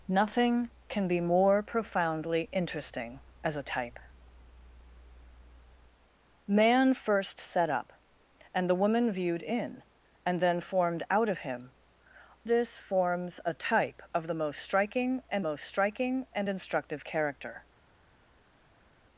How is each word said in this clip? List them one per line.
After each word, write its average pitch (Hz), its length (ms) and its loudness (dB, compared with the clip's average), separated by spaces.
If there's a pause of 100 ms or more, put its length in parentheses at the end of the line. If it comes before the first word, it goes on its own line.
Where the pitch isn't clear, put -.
Nothing 240 640 2 (160)
can 196 200 -2
be 175 140 2
more 190 400 4
profoundly 165 880 -2
interesting 139 680 -4 (240)
as 156 120 -2
a 147 60 -4
type. 123 380 -6 (2500)
Man 240 480 6
first 202 440 0
set 170 300 0
up, 131 240 -4 (580)
and 185 160 -2
the 180 140 2
woman 226 300 2
viewed 175 320 -2
in, 214 400 -6 (420)
and 180 140 0
then 175 200 2
formed 170 520 0
out 214 180 2
of 180 80 -2
him, 127 380 -10 (680)
this 233 360 0
forms 180 680 0
a 165 80 0
type 180 480 0 (100)
of 160 140 -2
the 165 100 -2
most 151 220 -2
striking 247 720 0
and 196 160 -2
most 156 220 -4
striking 254 720 -2
and 202 160 -2
instructive 160 560 -4
character. 143 600 -4 (1500)